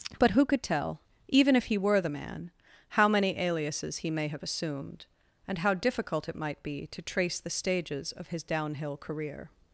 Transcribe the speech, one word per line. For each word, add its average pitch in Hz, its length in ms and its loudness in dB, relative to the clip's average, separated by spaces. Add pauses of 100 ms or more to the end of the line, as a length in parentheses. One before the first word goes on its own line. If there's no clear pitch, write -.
(180)
But 233 120 8
who 254 140 6
could - 180 0
tell, 156 380 -2 (260)
even 269 280 6
if 247 100 4
he 214 120 0
were 202 240 4
the 170 80 -2
man, 147 440 -8 (380)
how 208 180 6
many 202 320 2
aliases 156 580 -2
he 165 120 -4
may 156 180 -2
have 151 160 -6
assumed, 160 640 -6 (420)
and 196 120 -2
how 196 140 2
difficult 175 560 -2
it - 60 -10
might 151 280 -6
be 147 240 -8
to - 140 -12
trace 175 380 -2
the 170 100 -10
stages 165 640 -2
of - 160 -12
his 165 160 -6
downhill 151 540 -4
career 151 540 -8 (220)